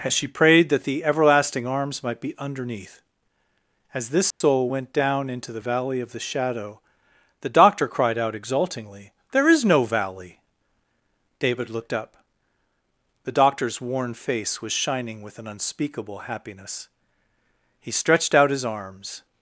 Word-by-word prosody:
As 130 - 0
she 145 - +1
prayed 160 +4 +6
that 145 -3 +1
the 140 +2 -4
Everlasting 145 -4 +4
Arms 140 +1 -4
might 120 -2 -6
be - - -8
underneath 125 -8 -10 0.9
as 120 -3 -6
this 185 +6 +2
soul 130 -8 +1
went 130 0 -6
down 140 -1 0
into 125 -1 -9
the 110 - -9
"valley 125 +3 -3
of 120 - -9
the 115 - -11
shadow," 115 -6 -5 0.6
the - - -6
doctor - - +6
cried 115 -1 0
out 110 -1 -3
exultingly, 110 - -5 0.2
"There 275 +4 +3
is 325 -6 +6
no 150 - +5
valley!" 95 -5 -5 1.0
David 120 -1 -1
looked 115 0 -9
up. 110 -2 -6 1.1
The - - -7
doctor's 135 -4 +2
worn 125 -1 -5
face 115 -3 -4
was 110 - -6
shining 115 -4 -3
with 105 +2 -17
an 110 - -13
unspeakable 105 0 -7
happiness. 105 -4 -10 0.9
He - - -13
stretched 165 -1 +3
out 140 0 +7
his 135 -2 -3
arms. 100 -4 -9
125 Hz, 150 wpm, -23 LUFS, 110-140 Hz, 1.1 s, out